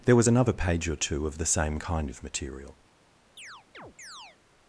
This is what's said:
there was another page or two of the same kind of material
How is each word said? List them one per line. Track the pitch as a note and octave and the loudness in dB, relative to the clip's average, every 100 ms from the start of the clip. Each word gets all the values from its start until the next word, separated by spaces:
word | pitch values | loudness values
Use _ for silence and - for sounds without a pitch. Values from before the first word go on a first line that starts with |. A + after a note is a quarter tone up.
there | B2 | 8
was | A#2+ A#2 | 6 8
another | A#2+ A#2+ | 4 4
page | F#2+ F#2 E2+ E2+ | 2 0 0 -2
or | |
two | C#2+ - D2 D2+ | -4 -4 -2 -4
of | D2+ | -4
the | |
same | E2 - D2+ D2+ | -2 0 0 -4
kind | - E2 D2 | -4 -4 -4
of | C2 | -8
material | C2+ - C2+ C2 C#2+ - _ _ _ _ _ - - - _ - - - A5+ - G5+ _ _ _ | -10 -10 -10 -12 -16 -20 _ _ _ _ _ -20 -20 -20 _ -20 -20 -20 -20 -18 -20 _ _ _